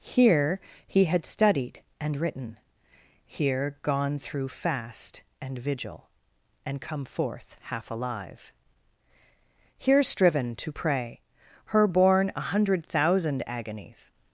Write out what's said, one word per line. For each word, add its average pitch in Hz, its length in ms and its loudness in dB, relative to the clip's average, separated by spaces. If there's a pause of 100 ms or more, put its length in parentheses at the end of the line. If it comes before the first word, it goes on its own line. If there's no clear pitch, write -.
Here 180 580 4 (280)
he 196 180 4
had 165 200 0
studied 165 560 0 (180)
and 147 180 -2
written; 135 400 -6 (680)
here 139 560 -2
gone 143 380 -2
through 135 300 -6
fast - 760 -6 (180)
and 131 160 -6
vigil, 123 500 -6 (580)
and 139 160 -4
come 143 240 -6
forth - 580 -6
half - 280 -8
alive; 117 600 -8 (1300)
here 277 260 4
striven 143 540 2
to - 140 -8
pray; 127 500 -4 (440)
her 214 220 4
borne 190 500 4
a 143 60 -6
hundred 185 440 0
thousand 160 600 2
agonies! 107 680 -10 (220)